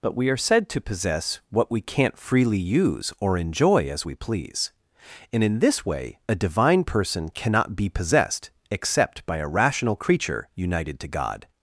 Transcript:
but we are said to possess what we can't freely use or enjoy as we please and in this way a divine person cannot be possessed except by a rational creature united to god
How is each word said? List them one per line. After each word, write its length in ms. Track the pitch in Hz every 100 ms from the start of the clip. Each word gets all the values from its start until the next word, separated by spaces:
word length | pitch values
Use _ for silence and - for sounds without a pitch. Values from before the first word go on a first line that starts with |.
but 140 | -
we 140 | - 127
are 80 | 131
said 300 | - 226 202
to 120 | 156
possess 600 | - 95 92 78 - - _
what 180 | 104 117
we 100 | 113
can't 380 | - - 131 -
freely 400 | - 127 120 101
use 560 | 90 135 170 60 - -
or 180 | 98 92
enjoy 480 | 85 80 165 185
as 180 | 71 71
we 140 | 80
please 560 | 67 - 107 62 - - _ _ _ - - -
and 100 | 113
in 160 | 107 110
this 260 | 240 -
way 340 | 98 71 62 - -
a 60 |
divine 500 | 95 95 92 131 185
person 420 | 175 107 92 92 80
cannot 480 | - 117 110 -
be 140 | 101 98
possessed 600 | - 82 147 - - - _ _
except 540 | 101 - - 117 -
by 120 | - 80
a 100 | 76
rational 500 | 85 131 - 120 101
creature 500 | - 175 - 60 -
united 460 | - 87 85 76 69
to 80 | 73
god 380 | 78 58 52 - _